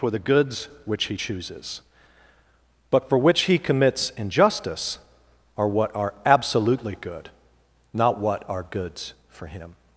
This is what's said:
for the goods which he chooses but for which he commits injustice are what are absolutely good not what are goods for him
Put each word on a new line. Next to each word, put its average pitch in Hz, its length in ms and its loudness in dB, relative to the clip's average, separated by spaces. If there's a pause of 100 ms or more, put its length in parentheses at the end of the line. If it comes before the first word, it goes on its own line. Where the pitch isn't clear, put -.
for 123 80 -2
the 107 80 -4
goods 135 500 0 (180)
which 107 200 -2
he 104 120 -6
chooses 90 680 -10 (1120)
but 131 160 2
for 135 100 4
which 160 240 4
he 185 160 2
commits 135 580 2
injustice 110 840 0 (560)
are 104 100 0
what 104 260 0
are 104 220 -4 (100)
absolutely 123 760 2
good 85 300 -12 (640)
not 117 280 2
what 101 280 -2
are 92 140 -6
goods 87 520 -8 (140)
for - 200 -16
him 85 260 -14 (220)